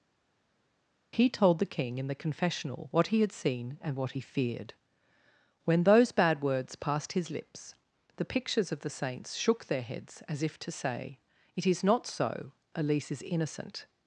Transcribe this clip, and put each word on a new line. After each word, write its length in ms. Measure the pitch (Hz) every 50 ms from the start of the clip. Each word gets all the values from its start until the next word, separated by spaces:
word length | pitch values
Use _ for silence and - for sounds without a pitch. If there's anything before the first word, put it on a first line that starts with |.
| _ _ _ _ _ _ _ _ _ _ _ _ _ _ _ _ _ _ _ _ _ _ -
He 140 | - 240 247
told 320 | - - 208 185 170 160
the 160 | 196 - -
king 220 | - 135 120 123 127
in 100 | 135 135
the 80 | 139
confessional 720 | - - 160 139 - 180 175 - - - 143 123 - - 135
what 160 | - 165 170
he 140 | - 214 220
had 100 | 214 208
seen 480 | - - - 151 127 123 120 123 143 -
and 140 | - 160 131
what 240 | 131 131 123 -
he 60 | 131
feared. 540 | - - - 143 127 120 113 - 104 - - _ _ _ _ _ _ _ _ _ _ _ _ _ _ _ _ _ _
When 180 | - 165 170 175
those 300 | 190 208 233 247 - -
bad 280 | - 185 165 156 147
words 360 | 143 139 135 131 131 - -
passed 340 | _ - 151 143 151 - -
his 180 | - 185 170 147
lips, 440 | 156 - - _ - - - - - _ _ _ _ _ _ _ _ -
the 160 | 175 - -
pictures 380 | 262 254 - - 233 190 -
of 100 | 160 143
the 120 | - 151 -
saints 400 | - 143 131 127 - - - -
shook 300 | - - - 226 226 -
their 180 | - 151 131
heads 400 | 120 107 - - - - - - - -
as 160 | 160 131 156
if 160 | 151 - -
to 100 | - -
say: 480 | - - - 135 120 120 127 - 139 _ _ _ _ _ _ _ _
it 100 | 190 -
is 160 | 190 180 -
not 240 | - 190 226 247 -
so, 460 | - - - 135 110 - - - 135 _ _ _ _ _
Elise 340 | 165 156 147 147 147 - -
is 120 | 147 131
innocent. 640 | - - 180 165 160 151 - - - - - - - _ _ _ _